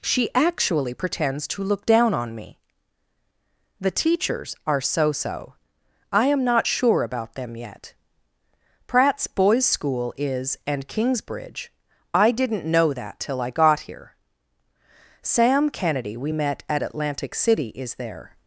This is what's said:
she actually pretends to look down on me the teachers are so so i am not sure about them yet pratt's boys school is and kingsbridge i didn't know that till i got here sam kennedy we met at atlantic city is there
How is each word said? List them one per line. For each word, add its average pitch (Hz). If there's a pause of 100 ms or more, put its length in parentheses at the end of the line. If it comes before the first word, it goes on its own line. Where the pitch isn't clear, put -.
she -
actually 180
pretends 147
to -
look 196
down 226
on 120
me - (1200)
the 190
teachers 240 (100)
are 143
so 151
so - (560)
i 220
am 285
not 240
sure 202
about 117
them 117
yet 113 (920)
pratt's 269
boys 214
school 123
is 131
and 139
kingsbridge 208 (420)
i 208
didn't 220
know 160
that 113
till 131
i 123
got 156
here - (1040)
sam 269
kennedy 131
we 143
met 147
at 147
atlantic 143
city 170
is 127
there 85 (100)